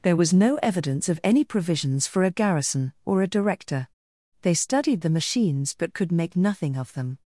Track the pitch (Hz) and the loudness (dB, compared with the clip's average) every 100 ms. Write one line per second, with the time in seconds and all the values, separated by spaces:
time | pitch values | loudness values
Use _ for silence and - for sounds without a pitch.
0 | 185 170 165 185 220 294 - 180 147 139 | 2 2 4 4 4 2 -2 -2 -4 -4
1 | - 160 190 262 294 214 170 156 139 135 | -2 -2 2 2 2 -2 -2 -2 0 -2
2 | - 196 185 180 208 160 135 135 131 _ | -2 0 0 0 0 0 -2 -4 -4 _
3 | - 196 190 208 202 - - 139 131 _ | -2 0 0 0 -2 -4 -6 -6 -6 _
4 | _ _ _ _ 180 165 - 269 294 214 | _ _ _ _ 0 0 0 0 0 0
5 | 160 160 - 247 202 139 139 - 170 - | 0 0 0 0 0 0 -4 -4 -6 -4
6 | 175 170 165 180 196 196 151 131 127 - | 0 0 0 0 0 0 -4 -4 -6 -8
7 | 127 135 _ | -8 -10 _